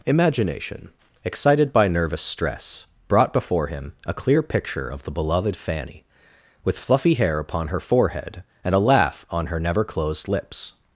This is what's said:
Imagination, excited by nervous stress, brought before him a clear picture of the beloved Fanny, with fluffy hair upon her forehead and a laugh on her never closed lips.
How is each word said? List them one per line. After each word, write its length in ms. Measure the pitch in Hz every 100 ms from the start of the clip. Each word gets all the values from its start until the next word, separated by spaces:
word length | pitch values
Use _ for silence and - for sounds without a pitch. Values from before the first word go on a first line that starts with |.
Imagination, 840 | - 151 170 131 95 71 - - - _ _ _
excited 480 | 131 - 143 147 147
by 160 | 113 101
nervous 360 | 85 82 78
stress, 640 | - - 78 - - - - _ _
brought 240 | 104 123
before 340 | - - 87 73
him 260 | 76 71 - -
a 60 |
clear 280 | - - 151
picture 480 | 156 - - - 64
of 140 | 71
the 80 | -
beloved 440 | 76 80 87 104
Fanny, 500 | 92 - 80 67 - _ _ _ _ _ _
with 140 | - -
fluffy 360 | - 131 175
hair 240 | 127 92 78
upon 300 | 76 85 80
her 120 | 87
forehead 640 | - 127 95 - - 87 - _
and 100 | 95
a 60 | 95
laugh 460 | 107 135 76 - -
on 180 | 85 78
her 120 | 82
never 240 | 85 85
closed 440 | - - 78 78 -
lips. 460 | 98 - - - _ _